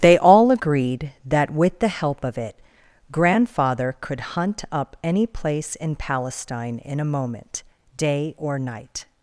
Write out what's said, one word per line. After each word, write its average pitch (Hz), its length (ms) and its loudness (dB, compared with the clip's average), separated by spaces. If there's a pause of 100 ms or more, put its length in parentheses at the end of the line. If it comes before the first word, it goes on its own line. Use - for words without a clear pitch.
They 175 160 8
all 208 320 8
agreed 139 640 0 (140)
that, 147 240 0
with 165 280 0
the 226 80 2
help 151 360 -4
of 127 120 -6
it, 113 200 -8 (560)
Grandfather 139 880 0
could - 300 -10
hunt 185 400 -4
up - 320 -6
any 190 240 0
place 151 480 -6
in 156 220 -6
Palestine 123 880 -6
in 143 160 -6
a 151 40 -2
moment, 131 580 -6 (340)
day 147 400 -2
or 147 200 -4
night. 127 500 -10 (160)